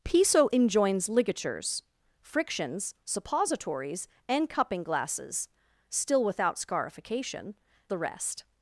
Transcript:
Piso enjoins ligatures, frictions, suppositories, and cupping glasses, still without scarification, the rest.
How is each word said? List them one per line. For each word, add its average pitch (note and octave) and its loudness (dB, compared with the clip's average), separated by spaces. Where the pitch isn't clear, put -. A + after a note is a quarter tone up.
Piso E4+ 6
enjoins G3+ 4
ligatures, F#3 -2
frictions, F#3 -4
suppositories, F3+ -4
and D4 0
cupping G3 -2
glasses, C#3+ -4
still - 0
without G3 0
scarification, - -6
the G3 -2
rest. - -6